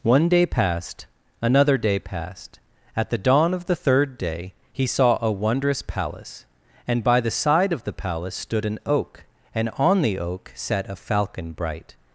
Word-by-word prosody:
One 135 +9 +5
day 175 0 +5
passed, 85 - -2 0.4
another 135 +3 +5
day 105 -5 +1
passed: 90 0 -10 0.4
at 110 - -1
the 120 - 0
dawn 145 - +4
of 180 -1 -5
the 180 - +2
third 140 -5 +2
day 90 0 -6 0.2
he 135 -1 -1
saw 125 -1 +4
a 110 -1 +1
wondrous 125 +7 0
palace, - - -7 0.4
and 120 -1 0
by 120 +2 +4
the 115 - -1
side 165 - +3
of 140 - -3
the - - -4
palace 90 0 -5
stood 110 -1 -3
an 105 0 -3
oak, 145 0 -1 0.3
and 115 0 -1
on 185 +7 +4
the 100 -9 0
oak 90 +2 -7
sat 100 0 -3
a 100 - -6
falcon 100 -4 -3
bright. 80 0 -7
115 Hz, 180 wpm, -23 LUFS, 95-140 Hz, 0.4 s, One